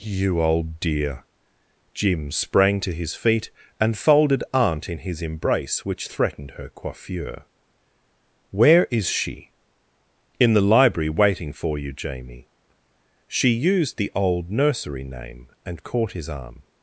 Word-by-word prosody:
"You 95 -5 -1
old 80 0 0
dear!" 75 -5 -3 0.7
Jim 85 -8 -1
sprang 95 +5 +3
to 95 -2 -3
his 85 0 -5
feet 115 -1 +1 0.3
and 110 -1 +1
folded 150 -2 +4
aunt 100 -11 +1
in 85 - -5
his 90 -3 -7
embrace 80 -1 -2
which - - -4
threatened 70 -1 -3
her - - -12
coiffure. 90 -2 -9 1.0
"Where 150 - +6
is 110 -7 0
she?" - - -3 0.9
"In 120 -2 +5
the 105 - +5
library 100 -5 +4
waiting 85 -2 +1
for 75 0 -4
you, 70 -1 -7
Jamie!" 65 -2 -10 0.8
She 130 - +2
used 160 +6 +1
the 100 - -2
old 90 -3 0
nursery 110 - -1
name, - - -13
and 85 -1 -10
caught 115 -3 -2
his 85 -4 -8
arm. 65 -5 -10
90 Hz, 135 wpm, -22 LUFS, 75-110 Hz, 1.0 s, Where